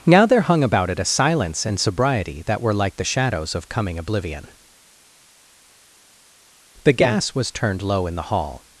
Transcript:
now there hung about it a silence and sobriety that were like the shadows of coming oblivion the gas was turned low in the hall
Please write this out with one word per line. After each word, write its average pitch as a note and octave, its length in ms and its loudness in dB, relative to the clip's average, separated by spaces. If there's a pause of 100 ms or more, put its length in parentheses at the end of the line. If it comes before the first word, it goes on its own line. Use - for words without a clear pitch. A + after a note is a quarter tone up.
now F3+ 200 8
there A#3 160 4
hung D#3+ 220 2
about G2 260 2
it F2+ 100 -4
a F#2+ 60 -2
silence C3+ 600 0
and G#2 140 -2
sobriety G2 680 -2
that G#2 140 -2
were A2+ 120 0
like G2+ 220 0
the - 80 -6
shadows G#2 500 -2
of - 160 -6
coming F2+ 300 -4
oblivion E2+ 480 -6 (2250)
the D3+ 100 6
gas - 420 0
was C3 160 -2
turned G2 320 -2
low G2 240 0
in E2+ 80 -6
the E2 80 -6
hall D#2 420 -4 (160)